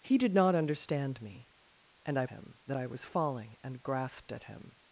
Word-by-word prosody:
He 270 - +6
did 250 -6 +3
not 185 -2 +7
understand 150 -4 0
me 105 -4 -15 0.5
and 145 -2 -1
I 130 - +2
him 120 - -16
that 135 0 -2
I 130 -1 -2
was 125 +1 -8
falling 125 -10 -2
and 130 -1 -10
grasped 130 -1 -4
at - - -11
him. - - -16
135 Hz, 195 wpm, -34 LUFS, 125-155 Hz, 0.5 s, not